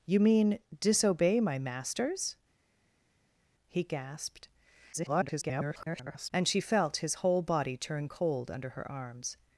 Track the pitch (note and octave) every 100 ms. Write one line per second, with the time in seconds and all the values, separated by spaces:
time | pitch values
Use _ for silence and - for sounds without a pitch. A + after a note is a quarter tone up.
0 | - G3+ G#3+ A3 G#3+ G#3 _ D#3 G3+ G#3+
1 | G#3 E3 F3 A3+ G#3 C3+ C3+ B2 C3 -
2 | C4 F#4+ - - _ _ _ _ _ _
3 | _ _ _ _ _ _ _ F3+ E3+ D3
4 | C3 D3+ - - - _ _ _ - -
5 | - D#3 F#3+ D3 D#3 C3+ C#3+ - - E3
6 | C3+ - - F3+ F3+ G3+ - G#3+ D#3 -
7 | D#3 - F#3 F3+ E3+ D#3+ C3+ B2+ - D3+
8 | D3 - E3+ C3+ B2 C3 C3 C3+ - C#3
9 | B2 B2 B2 - _